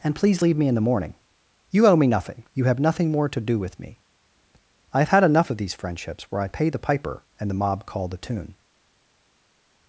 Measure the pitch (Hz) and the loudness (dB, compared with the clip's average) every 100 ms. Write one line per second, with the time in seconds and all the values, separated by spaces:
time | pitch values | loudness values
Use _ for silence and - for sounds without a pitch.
0 | 151 143 208 180 170 151 143 117 110 117 | -2 2 2 4 2 2 2 2 2 0
1 | 87 - _ _ _ _ _ 190 220 165 | -2 -12 _ _ _ _ _ 4 6 6
2 | 135 107 - - - - 127 123 151 165 | 4 2 -2 -14 -10 -2 0 2 0 0
3 | 165 151 143 123 110 113 92 - 82 107 | 0 0 -2 -4 -2 -2 -4 -8 -18 -18
4 | _ _ _ _ _ _ _ _ _ 135 | _ _ _ _ _ _ _ _ _ 0
5 | 147 196 180 147 - 110 98 - 92 85 | 4 4 6 4 2 -4 -6 -6 -8 -8
6 | - 78 - 101 98 - 156 - - 143 | -10 -12 -8 -6 -6 -4 -4 -2 -4 -4
7 | - - _ _ 104 98 101 98 - 101 | -4 -10 _ _ -6 -2 -2 -2 -6 -8
8 | 90 92 - 110 80 - _ _ _ _ | -8 -10 -8 -8 -8 -18 _ _ _ _
9 | _ _ _ _ _ _ _ _ | _ _ _ _ _ _ _ _